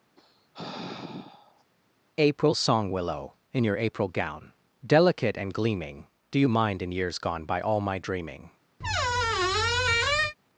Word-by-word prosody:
April 150 +1 +4
Song 110 - +2
Willow, 90 -2 -5 0.2
in 125 -3 +1
your 100 -2 +1
April 110 -2 -2
gown 95 - -6 0.3
Delicate 155 - +4
and 100 -2 -6
gleaming, 90 -9 -4 0.2
Do 140 - 0
you 140 - +6
mind 110 -5 +1
in 90 - -6
years 90 -2 -3
gone 85 -2 -5
by 90 +3 -2
All 110 -1 0
my 95 -1 -3
dreaming? 90 -3 -8
100 Hz, 115 wpm, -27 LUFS, 90-115 Hz, 0.3 s, you